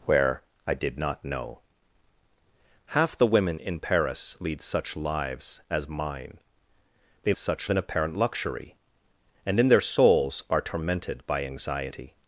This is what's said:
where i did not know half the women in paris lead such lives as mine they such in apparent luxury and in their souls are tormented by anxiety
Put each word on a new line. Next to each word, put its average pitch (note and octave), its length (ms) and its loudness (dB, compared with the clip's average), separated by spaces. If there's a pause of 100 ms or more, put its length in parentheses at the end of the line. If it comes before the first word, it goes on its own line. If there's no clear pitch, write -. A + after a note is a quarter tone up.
where C2+ 360 4 (260)
i D#2 60 -2
did C2+ 240 -4
not C#2+ 260 -4
know B1+ 360 -8 (1300)
half D#3 300 0
the B2 100 6
women F#2+ 320 2
in F2 200 -6
paris D2+ 600 0
lead D#2+ 220 -4
such - 360 -4
lives D2+ 720 -4
as D2+ 180 -2
mine D2 520 -8 (840)
they G#2 120 2
such - 360 -2
in G2 60 4
apparent D#2+ 400 -2
luxury C2 580 -4 (720)
and G2 160 2
in C3 80 4
their A2+ 120 8
souls E2+ 680 4
are D2+ 120 2
tormented E2 640 -4
by C#2+ 200 -2
anxiety C2+ 680 -6 (140)